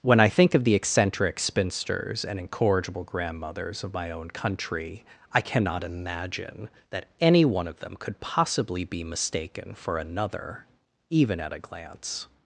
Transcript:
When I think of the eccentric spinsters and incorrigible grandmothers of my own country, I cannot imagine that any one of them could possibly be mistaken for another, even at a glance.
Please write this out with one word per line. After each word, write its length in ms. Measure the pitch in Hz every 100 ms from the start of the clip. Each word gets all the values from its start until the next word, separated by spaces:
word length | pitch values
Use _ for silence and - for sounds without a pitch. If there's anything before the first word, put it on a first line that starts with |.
When 160 | 123 117
I 100 | 107
think 260 | - 180
of 80 | 147
the 100 | 120
eccentric 640 | 101 - - 98 - 92 -
spinsters 880 | - - 92 - - 92 - 113
and 140 | - 98
incorrigible 640 | 85 - 110 95 90 90
grandmothers 800 | 85 90 85 80 78 90 87 -
of 100 | 95
my 160 | 92 85
own 220 | 82 82
country, 760 | - 110 92 - 82 82 95 - - _
I 100 | 123
cannot 420 | - 127 95 85
imagine 880 | 87 87 90 85 92 - 90 - 107 _ _
that 160 | 95 - _
any 260 | 165 175
one 220 | 151 95 85
of 140 | 78
them 160 | - -
could 200 | - 101
possibly 640 | - - 165 - 113 90
be 200 | 87 87
mistaken 720 | 82 82 - 87 82 - 90
for 240 | - - 82
another, 680 | 80 82 104 - - - - _ _ _ _
even 280 | 160 123 87
at 140 | 78
a 60 | 76
glance. 680 | - 87 82 - - - - _